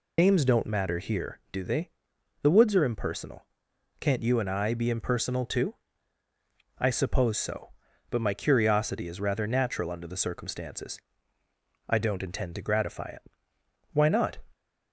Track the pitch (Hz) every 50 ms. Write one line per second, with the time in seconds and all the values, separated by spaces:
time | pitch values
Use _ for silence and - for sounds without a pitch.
0 | _ _ _ - 175 196 196 175 135 127 120 113 - - 107 101 95 87 87 87
1 | - - 110 92 76 - - _ _ _ - 95 90 92 117 147 175 _ _ _
2 | _ _ _ _ _ _ _ _ - 143 170 208 240 214 202 185 151 120 113 -
3 | - 85 - - - - - - _ _ _ _ _ _ _ _ _ _ _ _
4 | - 151 135 - - 120 123 117 101 95 95 98 104 110 120 117 117 120 117 113
5 | - - 123 117 - - 123 127 127 - - 123 131 208 - _ _ _ _ _
6 | _ _ _ _ _ _ _ _ _ _ _ _ _ _ _ - 120 131 - -
7 | 139 123 - 135 127 117 107 - - - - - - - - _ _ _ _ _
8 | _ _ - 123 113 104 101 - - 147 139 120 110 110 107 104 107 - - 92
9 | 90 85 85 95 101 101 98 110 107 107 120 131 131 120 - - 90 85 87 87
10 | 85 82 90 87 - 90 - - - 92 - - 85 - - - - - - -
11 | _ _ _ _ _ _ _ _ _ _ _ _ _ _ _ _ _ - 117 110
12 | 104 110 101 92 95 87 - - 101 87 85 98 98 - 101 92 - - - -
13 | - - - - _ - _ _ _ _ _ _ _ _ _ _ _ _ - 147
14 | 151 156 180 233 185 - - - - - - _ _ _ _ _ _ _